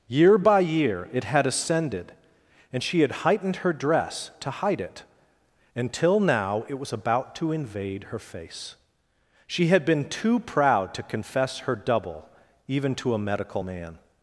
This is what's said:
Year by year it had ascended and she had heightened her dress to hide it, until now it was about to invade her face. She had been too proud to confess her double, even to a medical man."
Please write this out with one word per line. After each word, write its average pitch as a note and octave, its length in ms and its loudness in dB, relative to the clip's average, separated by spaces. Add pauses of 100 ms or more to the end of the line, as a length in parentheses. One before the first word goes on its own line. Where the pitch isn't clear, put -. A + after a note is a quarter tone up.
Year E3 300 8
by G3+ 220 6
year D3+ 540 0
it B2 100 -2
had C#3+ 220 2
ascended C3+ 680 -2 (600)
and B2+ 80 -2
she F3 200 2
had C3 100 4
heightened F#3 460 0
her F3+ 160 -2
dress C#3 640 -2
to - 100 -6
hide E3 320 -2
it, - 220 -10 (720)
until E3 440 2
now A2 480 0
it C#3+ 80 -6
was C3+ 180 -8
about A#2 420 -2
to D#3+ 160 -4
invade G#2 540 -6
her A2+ 140 -10
face. - 560 -14 (720)
She F3 200 0
had F3 180 6
been D3+ 220 2
too A#3 320 0
proud A#2+ 540 2
to A#2 100 -10
confess - 560 -4
her B2+ 160 -2
double, F#2 540 -4 (380)
even C3+ 280 -2
to B2 180 -2
a G#2+ 60 -2
medical G2+ 440 -4
man." F2 380 -10 (240)